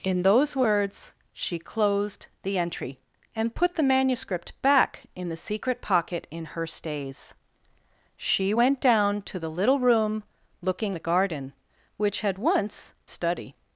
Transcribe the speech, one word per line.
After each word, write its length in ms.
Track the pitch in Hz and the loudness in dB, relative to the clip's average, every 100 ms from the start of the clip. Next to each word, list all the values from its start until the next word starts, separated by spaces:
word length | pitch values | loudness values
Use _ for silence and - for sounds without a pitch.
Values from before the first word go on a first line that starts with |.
In 200 | 190 180 | 0 2
those 320 | 185 226 294 | 6 4 4
words 580 | 269 240 208 202 - - _ _ | 2 2 2 0 -4 -14 _ _
she 280 | - - 170 | -10 -6 -6
closed 680 | - 226 208 202 208 - - _ | -6 0 2 2 -2 -6 -10 _
the 160 | 190 196 | -4 -2
entry, 400 | 170 - 135 139 _ _ _ | -2 -4 -8 -10 _ _ _
and 180 | 220 226 | -4 -4
put 220 | - 349 | 0 0
the 80 | 359 | 2
manuscript 760 | 269 262 262 254 - 175 - - | 2 4 2 0 -2 -6 -6 -2
back 400 | 269 285 - - - | 2 4 2 -4 -16
in 140 | - 180 | -8 -6
the 80 | 165 | -6
secret 420 | - 214 - 240 | -6 -4 -2 -4
pocket 460 | - 185 165 175 - | 0 0 0 -6 -6
in 140 | 165 | -8
her 200 | 160 170 | -6 -6
stays. 680 | 165 - 160 147 139 143 - - _ _ _ _ _ _ _ _ | -6 -6 -6 -4 -6 -8 -16 -20 _ _ _ _ _ _ _ _
She 360 | - - 190 | -4 0 2
went 280 | 220 247 277 | 4 4 4
down 440 | 262 226 202 202 | 4 4 2 0
to 160 | - 180 | -6 -6
the 120 | 160 | -4
little 280 | 160 214 269 | 0 2 4
room 440 | 247 233 214 214 - _ _ _ | 4 4 2 -2 -8 _ _ _
looking 340 | 180 180 208 | -4 -2 -2
the 60 | 180 | -2
garden, 540 | 165 180 196 151 135 _ _ _ _ - | 0 2 2 -2 -8 _ _ _ _ -2
which 240 | 208 - | -2 0
had 160 | 208 185 | -4 0
once 560 | 240 277 202 - - _ - | 0 0 -2 -8 -14 _ -10
study. 480 | - 170 175 113 - _ | -2 -2 -2 -6 -16 _